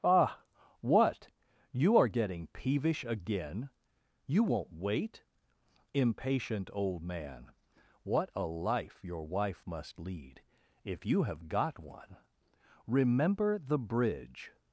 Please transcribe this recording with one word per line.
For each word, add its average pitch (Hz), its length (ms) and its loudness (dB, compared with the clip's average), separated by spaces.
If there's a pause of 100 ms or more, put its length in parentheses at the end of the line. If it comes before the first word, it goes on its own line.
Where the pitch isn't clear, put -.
Ah! 180 380 4 (380)
what, 160 480 4 (440)
you 160 240 4
are 160 120 8
getting 92 400 -2
peevish 143 580 0
again? 98 640 -4 (560)
You 180 180 2
won't 113 300 0
wait? 101 480 -4 (720)
Impatient 120 800 0
old 92 320 -2
man, 76 480 -8 (540)
what 135 300 -2
a 95 100 -2
life 85 580 -4
your 85 220 -6
wife 95 420 -4
must 82 320 -10
lead, 85 420 -10 (440)
if 92 200 -6
you 170 180 2
have 82 260 -4
got 113 320 -2
one! - 340 -16 (720)
Remember 147 720 4
the 143 200 0
bridge. 101 720 -2 (200)